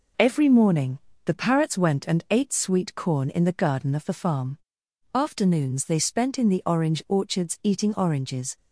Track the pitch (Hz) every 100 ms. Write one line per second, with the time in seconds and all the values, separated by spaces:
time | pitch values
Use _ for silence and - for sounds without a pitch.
0 | _ - 233 - 294 240 214 160 131 131
1 | - - - 160 208 269 302 - 175 139
2 | - 165 - 220 277 - - 185 - -
3 | 185 147 135 - 175 180 170 135 139 147
4 | - 180 180 139 127 143 _ _ _ _
5 | _ 247 302 - 190 170 135 131 - 160
6 | - - 262 269 220 185 - 165 160 160
7 | - 196 202 190 170 - 208 190 208 214
8 | 180 143 131 131 131 - _